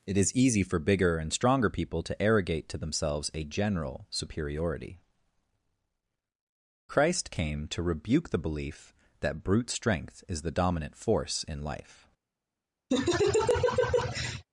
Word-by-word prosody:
It 100 0 -2
is 100 +3 +4
easy 125 -6 +5
for 90 -1 -1
bigger 90 0 +3
and 80 -1 -5
stronger 130 +6 +4
people 85 -1 -4
to - - -7
arrogate 95 -7 +2
to - - -6
themselves 75 -1 -2
a 80 - -4
general 80 -3 -3
superiority. 80 +3 -5 1.9
Christ 170 +6 +3
came 75 -2 -4
to 85 - -4
rebuke 85 -3 0
the - - +1
belief 75 -2 -7 0.3
that 75 +2 -3
brute 115 +6 +2
strength - - -2
is 75 - -5
the - - -4
dominant 90 -4 -1
force - - 0
in 75 -3 -9
life. 75 -4 -10
85 Hz, 125 wpm, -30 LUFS, 75-100 Hz, 1.9 s, easy